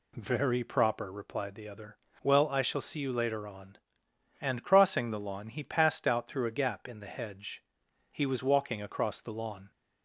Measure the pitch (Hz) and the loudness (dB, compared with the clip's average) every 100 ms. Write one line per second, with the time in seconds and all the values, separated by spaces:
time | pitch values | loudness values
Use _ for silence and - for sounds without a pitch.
0 | _ - 104 117 135 123 117 135 110 - | _ -12 0 2 2 0 0 4 4 4
1 | 98 101 - 113 101 101 104 101 107 - | -8 -8 -6 -6 -6 -8 -12 -12 -14 -18
2 | _ _ 139 143 151 135 131 143 - 151 | _ _ 4 4 4 0 0 -2 -4 -4
3 | 139 120 117 110 104 98 95 - _ _ | -2 0 0 -2 -6 -12 -16 -20 _ _
4 | _ _ _ _ 143 123 - 196 196 147 | _ _ _ _ -4 -4 6 8 8 2
5 | 120 107 101 98 107 127 139 - 156 - | -2 -4 -4 -6 -8 -10 -4 2 2 4
6 | 139 120 - 139 117 113 131 101 - 107 | 0 0 -2 -4 -2 0 -2 -4 -10 -12
7 | 101 - 110 98 107 - _ _ _ _ | -10 -8 -8 -8 -12 -14 _ _ _ _
8 | _ - 139 127 131 139 135 107 104 - | _ -4 -2 0 4 2 2 -6 -6 -2
9 | 113 - - 110 113 98 98 _ _ _ | -2 -2 -8 -6 -6 -8 -14 _ _ _